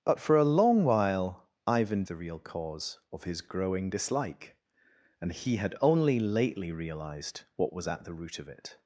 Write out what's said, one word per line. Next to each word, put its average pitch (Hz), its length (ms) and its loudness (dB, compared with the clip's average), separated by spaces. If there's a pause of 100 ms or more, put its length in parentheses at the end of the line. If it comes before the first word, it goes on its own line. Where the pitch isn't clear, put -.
But 160 140 2
for - 160 4
a 151 80 6
long 202 400 6
while 98 640 2 (200)
Ivan 107 360 2
the 90 120 -6
real 82 240 -8
cause 80 600 -8 (120)
of - 140 -12
his 85 160 -4
growing 95 480 -2
dislike 101 680 -4 (640)
and 87 100 -2
he 117 260 -2
had 98 240 -2
only 147 380 4
lately 104 520 0
realized 78 720 -10 (120)
what - 180 0
was 85 140 -6
at 82 180 -6
the 87 80 -12
root 82 260 -10
of 71 80 -14
it. - 280 -18 (100)